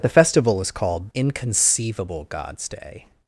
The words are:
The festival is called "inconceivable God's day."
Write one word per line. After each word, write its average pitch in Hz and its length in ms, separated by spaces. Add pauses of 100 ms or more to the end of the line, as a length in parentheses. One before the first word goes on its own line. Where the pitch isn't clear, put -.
The 123 80
festival 117 520
is 95 100
called 90 440
"inconceivable 113 1080
God's 73 440
day." - 380 (220)